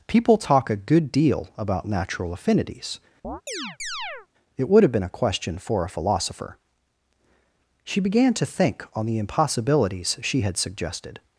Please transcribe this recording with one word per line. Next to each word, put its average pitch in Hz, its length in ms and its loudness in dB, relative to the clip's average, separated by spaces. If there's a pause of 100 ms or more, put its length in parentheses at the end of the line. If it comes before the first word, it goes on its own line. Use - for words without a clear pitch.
People 226 300 4
talk 135 320 2
a 110 60 2
good 147 360 2
deal 120 460 2
about 98 280 -2
natural 92 480 -4
affinities. - 680 -2 (1600)
It 131 120 -2
would 208 140 10
have 156 100 2
been 110 100 0
a 90 80 -6
question 95 480 -4
for 98 260 -4
a 85 40 -6
philosopher." - 720 -4 (1300)
She - 140 -2
began 226 340 2
to 151 100 0
think - 380 0 (120)
on 110 100 -4
the 113 140 -2
impossibilities 113 1000 0
she 131 200 0
had 98 160 -2
suggested. - 640 -8 (180)